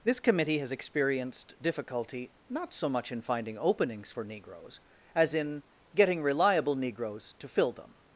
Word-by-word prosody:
This 245 +3 +3
committee 160 -11 +3
has 135 -3 -4
experienced 135 -1 -2
difficulty 125 -6 -4
not 315 +7 -5
so 155 -4 +2
much 125 -1 -2
in 115 -2 -5
finding 115 -2 -3
openings 105 -2 0
for - - -4
Negroes, 105 -2 -13 0.4
as 160 -1 +6
in 150 -2 -2 0.3
getting 185 -5 +6
reliable 145 +1 +4
Negroes 120 -5 -5
to - - -9
fill - - +2
them. - - -19
135 Hz, 155 wpm, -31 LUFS, 120-160 Hz, 0.4 s, as